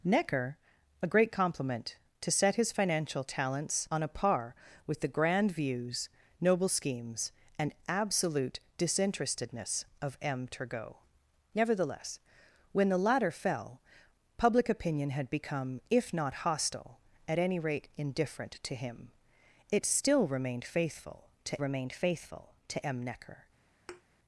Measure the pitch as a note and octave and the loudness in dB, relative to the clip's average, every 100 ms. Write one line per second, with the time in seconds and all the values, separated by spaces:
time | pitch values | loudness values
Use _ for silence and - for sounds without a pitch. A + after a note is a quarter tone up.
0 | F3 C4 E4+ C3+ B2 D3 _ _ _ _ | 4 2 2 -2 -2 -8 _ _ _ _
1 | E3+ G#3 A3 - F3+ - C3+ A#2 - - | 2 4 4 2 0 0 -4 -4 -6 -14
2 | _ _ - - G3 G3 A3 - F#3+ D#3 | _ _ -2 4 4 4 0 0 0 0
3 | D3+ C#3 C3 - C3 C3+ D#3 - - D#3+ | -2 -4 -4 -2 -2 -2 -2 -4 -2 -2
4 | D#3 - G3+ D3+ A#2 - - - - D3+ | -2 0 2 2 -2 -14 -20 -14 -6 -4
5 | D3 D3+ D#3+ F#3+ G#3 D#3+ C#3 B2 A#2+ - | -2 2 4 4 2 0 -2 -2 -4 -6
6 | - _ _ _ F3 F#3 F#3+ - D3 A#2+ | -8 _ _ _ 4 4 2 0 -2 -4
7 | A#2 A2+ - _ - - D3 - - F#3 | -6 -6 -8 _ -14 -4 -4 -2 -4 -2
8 | G#3+ - F3+ D3 C3 - _ - F3 - | 0 0 2 0 -2 -6 _ -2 0 2
9 | G3 - C3+ - A#2+ A#2 - - - - | 2 0 -4 -4 -6 -8 -6 -6 -6 -8
10 | C#3+ B2+ D3+ B2+ B2+ - B2 A#2 G#2+ - | -8 -4 -4 -4 -6 -8 -8 -6 -8 -14
11 | _ _ _ _ _ G#3 A3+ G#3 D3+ G#2 | _ _ _ _ _ 2 4 4 2 -2
12 | - - _ - - _ _ G3 G3 F#3 | -10 -14 _ -20 -20 _ _ 4 4 6
13 | G3+ C4 F#3+ - G3 C3 G2+ - _ - | 4 4 2 0 -2 -2 -6 -14 _ -20
14 | - _ _ - A#3 A#3+ A#3 G#3+ F3 D3+ | -20 _ _ 2 6 6 4 0 0 0
15 | C#3+ C#3 C3 D3+ - C#3+ C3 B2+ _ A#3+ | 0 -2 -2 -4 -2 -4 -4 -6 _ 2
16 | - E3+ C#3 - F3 D#3 - - - - | 2 -2 -2 0 -2 0 -2 -6 -14 -20
17 | _ _ - D#3+ F3+ F#3 D#3 D3 - - | _ _ -2 0 2 0 0 -2 -4 -4
18 | D3 B2+ D3+ - A2 - - B2+ B2+ A#2 | -2 0 -2 -2 -12 -10 -10 -6 -8 -10
19 | - _ _ _ _ _ _ G#3 - - | -18 _ _ _ _ _ _ 0 2 2
20 | - C#4+ E3+ C3 C3 B2 - E3+ E3+ - | 4 4 4 2 -2 -4 -2 0 0 -4
21 | - - - _ - D3 C#3 C#3 B2+ - | -14 -16 -20 _ -8 -2 -2 -2 -4 0
22 | F3+ E3+ - - - _ - E3 - B2+ | 0 0 -6 -16 -16 _ -8 -6 -4 -4
23 | B2 A2+ - - _ _ _ _ - F4+ | -6 -8 -14 -20 _ _ _ _ -20 -20
24 | _ _ | _ _